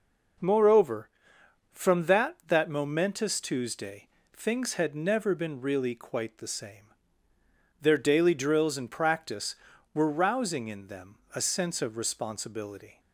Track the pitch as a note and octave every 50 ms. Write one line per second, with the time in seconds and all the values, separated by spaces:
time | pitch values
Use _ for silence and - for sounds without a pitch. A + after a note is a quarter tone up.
0 | _ _ _ _ _ _ _ _ F3 F3 G#3 A3 G#3+ G#3 A3 A3 F#3 C3+ A2+ G#2+
1 | - _ _ _ _ _ _ _ _ _ _ _ _ _ _ - - F#3+ F3+ F3
2 | E3 D3+ F#3+ G#3+ B3 D4+ F4 _ _ D#3+ F3 D#3 D#3+ E3+ D3 D3 C#3+ C#3+ D3+ D#3
3 | F3+ G3+ G3 - A3+ F#3+ - - - - D3 B2+ B2 A2+ - - G#2+ G2 G2+ G2+
4 | _ _ _ _ _ _ _ - - G#3+ A#3 B3+ B3 - - - E3+ D3 C#3+ D3+
5 | D#3 F#3+ G#3+ A3 G3+ G#3+ F3+ D3+ E3+ D#3+ D3 B2+ B2 C#3 C#3+ C#3 B2+ B2 A#2+ A#2
6 | - - - A#2+ A2+ A2 _ _ A2+ G#2+ - - A#2+ G#2 G#2 G2+ G2+ A2 _ _
7 | _ _ _ _ _ _ _ _ _ _ _ _ _ _ _ _ - D3+ D#3 C#3
8 | A#2+ D3 C#3+ D#3+ E3+ F3 E3+ C3 C3 D3 D#3 D#3 D#3 D#3 C3+ C3+ B2 A2+ - -
9 | E3 D#3+ D#3+ - _ - A2+ G#2 - - - _ - - - _ _ _ _ D3+
10 | D#3 D#3 D3 D#3 F3+ G3 A#3+ C4 B3 F3+ D#3+ C3+ A2+ A2 G#2+ G2+ G2 F#2 G2 F#2
11 | F#2 G2 A2 _ _ _ - C3 - - - - F3+ E3+ E3 - D3 A#2 A2 A#2
12 | A2 - - _ A#2+ A2 G#2+ G#2 - A2 G#2 A2 G#2+ G2+ G2+ F#2+ - - - _
13 | _ _